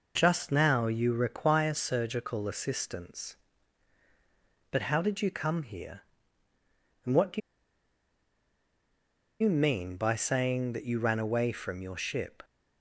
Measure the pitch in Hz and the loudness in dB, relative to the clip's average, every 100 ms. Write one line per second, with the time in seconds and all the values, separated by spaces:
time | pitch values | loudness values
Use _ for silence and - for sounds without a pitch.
0 | _ - 170 170 - 143 156 127 113 113 | _ 2 4 2 0 2 4 4 2 0
1 | 120 117 120 - 156 156 156 151 - 123 | 0 0 -2 0 2 2 2 -2 -2 -2
2 | 117 123 - 110 104 - - 131 - 90 | -2 -4 -4 -4 -4 -4 -6 -6 -6 -8
3 | 87 - - - _ _ _ _ _ _ | -10 -14 -14 -16 _ _ _ _ _ _
4 | _ _ _ _ _ _ _ 127 110 151 | _ _ _ _ _ _ _ -4 0 0
5 | 190 196 202 - 156 165 127 95 82 95 | 0 0 -2 -2 -2 -2 -4 -10 -10 -14
6 | _ _ _ _ _ _ _ _ _ _ | _ _ _ _ _ _ _ _ _ _
7 | 123 135 190 - _ _ _ _ _ _ | 2 2 2 -4 _ _ _ _ _ _
8 | _ _ _ _ _ _ _ _ _ _ | _ _ _ _ _ _ _ _ _ _
9 | _ _ _ _ 220 156 151 110 90 90 | _ _ _ _ 4 6 4 2 -4 0
10 | 107 113 - 131 127 127 127 117 - 117 | 0 0 0 0 2 0 -2 -4 -2 0
11 | 113 110 110 117 120 113 - 92 92 90 | 2 0 0 0 0 -2 -6 -6 -8 -6
12 | - 135 85 _ - _ _ _ | -4 -4 -6 _ -20 _ _ _